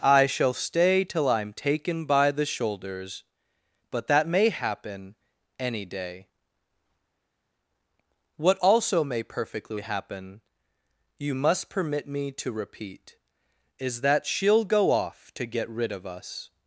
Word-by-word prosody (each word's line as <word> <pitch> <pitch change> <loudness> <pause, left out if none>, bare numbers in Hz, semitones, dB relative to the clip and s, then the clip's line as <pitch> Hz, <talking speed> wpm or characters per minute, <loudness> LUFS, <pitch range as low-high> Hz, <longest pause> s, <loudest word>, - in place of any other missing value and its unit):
I 135 0 +8
shall 130 -1 +1
stay 185 +7 +3
till 155 -6 0
I'm 105 -2 0
taken 155 - -2
by 145 0 +5
the 150 +1 -1
shoulders, 95 -7 -5 0.7
but - - -4
that 150 +1 +5
may 190 +7 +4
happen 100 - -6 0.4
any 120 -5 -3
day. 90 0 -9 2.1
What 185 +5 +3
also 195 -3 +5
may 120 -5 -3
perfectly 105 -1 -6
happen, 100 -1 -7 0.8
you 145 -1 -3
must 150 +7 +1
permit 150 -7 -2
me 140 0 -4
to 135 - -5
repeat, 105 -2 -10 0.6
is 125 -3 -4
that 140 +2 +3
she'll 210 +3 +4
go 205 0 +4
off - - -2
to 125 -5 -5
get 115 0 -3
rid 115 -1 -3
of 100 -1 -8
us." 90 -1 -10
135 Hz, 130 wpm, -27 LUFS, 105-155 Hz, 2.1 s, I